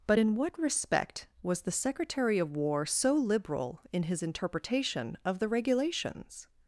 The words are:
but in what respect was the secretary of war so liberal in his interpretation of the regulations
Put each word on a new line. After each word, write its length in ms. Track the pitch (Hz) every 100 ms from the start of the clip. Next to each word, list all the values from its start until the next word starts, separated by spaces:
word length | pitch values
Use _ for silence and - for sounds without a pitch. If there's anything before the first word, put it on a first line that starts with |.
but 140 | - 214
in 180 | 220
what 240 | 214 320 -
respect 680 | 311 - - 156 - - - -
was 180 | 180 180
the 100 | -
secretary 680 | - 254 277 330 - 240 208
of 160 | 160
war 300 | 147 147 147
so 300 | 147 - 262
liberal 640 | 302 233 214 196 143 123 165 -
in 120 | 180
his 180 | 165 180
interpretation 960 | 165 156 180 165 - 262 262 143 117 165
of 140 | 180 185
the 100 | 220
regulations 1000 | 233 240 254 311 339 - - - - - _